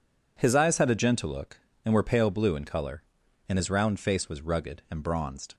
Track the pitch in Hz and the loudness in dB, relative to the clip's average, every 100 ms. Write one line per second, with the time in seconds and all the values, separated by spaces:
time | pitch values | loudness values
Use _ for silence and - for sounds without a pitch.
0 | _ _ _ - 131 131 165 160 143 110 | _ _ _ 0 2 4 2 2 2 4
1 | 120 120 80 69 - - _ _ 110 110 | 2 0 -2 -8 -10 -18 _ _ 0 2
2 | - 120 110 95 107 73 71 82 71 73 | 2 2 2 2 0 0 -4 -6 -6 -10
3 | _ _ _ _ - 92 85 98 107 101 | _ _ _ _ -2 -2 0 0 0 0
4 | - 95 - 76 78 82 71 71 _ 80 | 0 -2 -2 -8 -2 -2 -4 -14 _ -6
5 | 76 82 73 67 - | -4 -2 -4 -8 -16